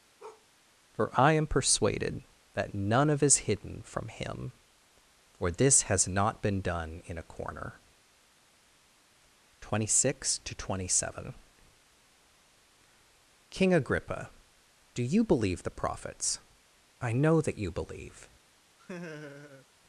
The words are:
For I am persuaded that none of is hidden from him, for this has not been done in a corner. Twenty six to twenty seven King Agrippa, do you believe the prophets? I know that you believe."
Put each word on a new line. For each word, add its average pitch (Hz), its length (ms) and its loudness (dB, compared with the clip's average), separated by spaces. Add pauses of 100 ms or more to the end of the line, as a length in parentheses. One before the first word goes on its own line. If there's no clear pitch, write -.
(920)
For - 200 0
I 139 180 6
am 156 140 4
persuaded - 760 2 (320)
that 101 200 -4
none 110 360 4
of 147 120 2
is 143 260 4
hidden 90 340 -4
from - 260 -8
him, - 440 -8 (880)
for 92 120 0
this 131 320 4
has - 260 0
not 98 340 0
been 101 180 0
done 85 440 -4
in 87 120 -10
a 82 60 -8
corner. - 580 -10 (1800)
Twenty 107 520 0
six - 280 -4
to - 140 -10
twenty 95 440 -2
seven - 360 -6 (2250)
King 185 240 4
Agrippa, - 560 0 (640)
do 123 80 -2
you 170 220 4
believe 101 400 2
the - 60 -4
prophets? - 680 -6 (600)
I 120 120 -2
know 156 280 4
that - 180 -4
you 98 120 -2
believe." - 600 -10 (1600)